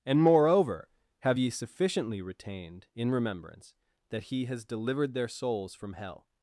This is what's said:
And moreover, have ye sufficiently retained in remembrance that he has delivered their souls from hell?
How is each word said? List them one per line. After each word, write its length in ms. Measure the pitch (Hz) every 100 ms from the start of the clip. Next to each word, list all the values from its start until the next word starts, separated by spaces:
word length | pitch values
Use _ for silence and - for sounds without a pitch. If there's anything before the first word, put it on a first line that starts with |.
And 160 | - 143
moreover, 680 | 165 165 151 190 147 82 - _ _ _
have 200 | 131 127
ye 120 | 127
sufficiently 720 | - 117 - 185 185 113 104
retained 680 | 92 92 - 95 85 90 _
in 160 | 113 120
remembrance 640 | 131 117 92 80 80 - _ _ _ _
that 140 | 110
he 220 | - 131
has 180 | 127 123
delivered 500 | 113 113 113 135 143
their 140 | 127 120
souls 480 | - 127 110 95
from 180 | - 101
hell? 340 | 90 98 76 _ _